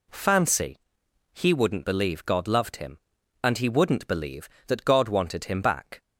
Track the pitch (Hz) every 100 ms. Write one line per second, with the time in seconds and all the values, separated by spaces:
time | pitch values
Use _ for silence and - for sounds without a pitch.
0 | _ - - 196 170 - 71 - _ _
1 | _ _ _ - 175 156 107 95 71 95
2 | 98 78 - 92 90 113 113 - 69 -
3 | _ _ _ _ 123 117 123 123 180 131
4 | - 87 73 69 - _ - 127 - 135
5 | 113 101 87 87 - 95 107 71 - -
6 | _